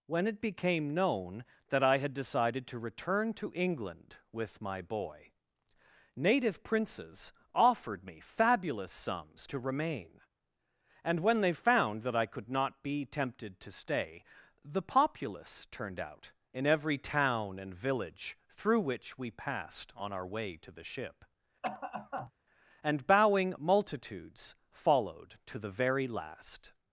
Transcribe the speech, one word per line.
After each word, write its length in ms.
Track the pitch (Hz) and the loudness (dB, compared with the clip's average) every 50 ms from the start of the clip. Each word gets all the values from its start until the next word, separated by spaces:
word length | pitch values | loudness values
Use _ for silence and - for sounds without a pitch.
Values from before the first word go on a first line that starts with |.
| _ | _
"When 180 | - 156 170 185 | 0 0 2 2
it 160 | 226 214 - | 0 0 -2
became 540 | - 220 185 - - 180 175 160 151 143 147 | -4 -4 -4 0 0 2 2 2 0 0 0
known 500 | 175 190 180 123 98 92 90 92 113 127 _ _ _ _ _ | 2 2 2 2 0 -2 -6 -8 -10 -12 _ _ _ _ _
that 140 | 143 135 135 | 2 4 6
I 160 | 131 135 139 | 6 6 4
had 140 | 135 143 127 | 2 -2 -2
decided 520 | 139 131 - - 131 117 117 117 131 123 | -4 -6 -2 0 2 2 2 2 -2 -8
to 120 | - - 117 | -6 -8 -6
return 540 | 113 113 - - - 175 190 208 220 226 214 | -6 -6 -8 -6 -2 0 0 0 0 -2 -4
to 180 | - 214 160 - | -4 -8 -6 -2
England 640 | 175 180 180 175 131 107 90 82 85 - _ - - _ _ | 0 0 0 0 -2 -4 -6 -8 -10 -16 _ -20 -20 _ _
with 280 | - 113 113 101 - - | -6 -6 -6 -6 -6 -8
my 220 | 110 98 95 95 | -6 -4 -4 -4
boy, 500 | 87 - 110 107 95 78 76 76 76 - _ _ _ _ _ _ _ _ _ _ _ _ _ _ _ _ _ | -6 -4 -4 -4 -4 -4 -8 -14 -20 -20 _ _ _ _ _ _ _ _ _ _ _ _ _ _ _ _ _
native 480 | - 139 180 247 285 247 220 170 - _ | 2 4 4 4 4 4 0 -2 -2 _
princes 720 | - 226 220 220 - - - 82 80 80 - - - _ _ _ _ - | -2 0 0 0 -2 -6 -12 -14 -14 -14 -16 -16 -16 _ _ _ _ 2
offered 520 | 165 220 247 233 - - 120 104 87 92 | 6 6 6 4 2 -4 -8 -8 -8 -8
me 160 | 92 82 80 | -14 -16 -16
fabulous 720 | - - - - 226 233 247 208 175 165 120 104 95 87 - | -20 -14 0 2 4 4 4 4 2 -2 -2 -2 -4 -8 -10
sums 520 | - - 123 98 87 76 78 - - - | -8 -4 -4 -4 -4 -6 -12 -16 -18 -12
to 120 | - - | -8 -6
remain, 640 | 135 117 135 131 143 156 165 151 110 85 80 - - _ _ _ _ _ _ _ _ _ _ _ _ _ _ _ - - | -4 -2 -2 -2 -2 -2 -2 -4 -6 -8 -12 -20 -20 _ _ _ _ _ _ _ _ _ _ _ _ _ _ _ -6 -2
and 180 | 160 170 165 | 0 0 4
when 200 | 165 220 233 220 | 4 4 4 6
they 100 | 202 180 | 4 2
found 520 | 165 - - 233 247 226 147 110 104 110 113 | 2 4 4 6 6 6 4 2 0 -2 -2
that 120 | 127 113 | 2 2
I 120 | 117 113 | 2 2
could 200 | 107 - 123 104 | 2 -2 -10 -8
not 360 | 117 131 135 135 135 - _ - | -2 0 0 0 0 -2 _ -6
be 220 | 139 143 147 139 | -4 -4 -4 -4
tempted 540 | - - 147 139 127 113 - 117 104 92 _ | -4 -2 -2 -2 -2 -2 -8 -12 -12 -12 _
to 120 | - 107 | -16 -14
stay, 520 | - - - - 151 123 92 82 80 87 _ _ - - - _ _ _ _ | -14 -14 -6 -2 -2 -2 -2 -4 -8 -20 _ _ -20 -20 -20 _ _ _ _
the 200 | 151 147 190 185 | -6 -6 -6 -6
populace 840 | - - 262 294 311 - - - 117 95 76 82 - - - - | 4 4 6 6 6 2 -6 -6 -6 -6 -8 -12 -12 -12 -12 -12
turned 340 | _ - - 113 98 92 87 | _ -8 -8 -6 -6 -4 -6
out 360 | 85 76 76 - - - _ _ _ _ | -8 -8 -10 -16 -20 -20 _ _ _ _
in 140 | - 127 135 | -6 0 4
every 320 | 143 156 156 143 156 147 135 | 4 4 4 4 -2 -2 -2
town 600 | - - - 147 139 131 123 113 107 98 95 95 | -4 -2 2 2 4 4 2 0 -2 -4 -6 -8
and 160 | 98 95 92 | -8 -10 -10
village 640 | 87 107 135 135 120 98 80 - - - - - _ _ _ | -4 -2 0 0 0 -2 -4 -8 -10 -12 -12 -12 _ _ _
through 300 | - - - 208 226 233 | -20 -2 2 2 4 4
which 360 | 185 135 123 110 - - - | 2 0 -2 -4 -6 -14 -10
we 140 | - 127 117 | -8 -8 -8
passed 640 | - - - 143 131 104 82 - - - - - - | -8 -8 -6 -4 -4 -4 -6 -8 -10 -10 -10 -10 -10
on 160 | 120 101 101 | -8 -6 -6
our 140 | 101 92 92 | -4 -6 -6
way 320 | 92 98 110 110 98 82 80 | -4 -4 -4 -4 -6 -8 -10
to 120 | - - | -16 -18
the 140 | 85 82 85 | -16 -14 -12
ship, 400 | - - 135 117 87 - _ - _ _ _ _ _ _ _ - 247 214 - 285 - - 220 - - - - 127 - _ _ _ _ _ _ _ _ _ _ | -10 -8 -8 -8 -8 -10 _ -20 _ _ _ _ _ _ _ -8 -8 -8 -8 -12 -10 -10 -12 -10 -8 -10 -10 -10 -10 _ _ _ _ _ _ _ _ _ _
and 240 | - 151 151 143 127 | -2 -2 -2 0 4
bowing 480 | - 190 202 214 214 202 196 185 185 180 - | 6 6 8 8 6 6 4 2 0 -4 -4
multitudes 960 | 143 170 190 208 202 - - 135 - - 110 87 82 82 78 - - - - _ _ _ | 2 4 4 4 4 0 -8 -10 -8 -10 -10 -10 -12 -14 -14 -14 -14 -14 -16 _ _ _
followed 680 | _ - - 175 147 131 107 90 80 78 - - - _ _ | _ 0 6 6 6 6 4 0 -6 -10 -18 -20 -20 _ _
to 120 | - - 113 | -12 -10 -8
the 120 | 101 104 | -6 -6
very 380 | 95 104 127 131 131 135 135 123 | 0 0 2 2 2 0 0 -2
last. 640 | 113 98 78 78 80 - - - - - - - _ _ _ _ | -4 -6 -6 -8 -12 -14 -14 -14 -14 -14 -16 -20 _ _ _ _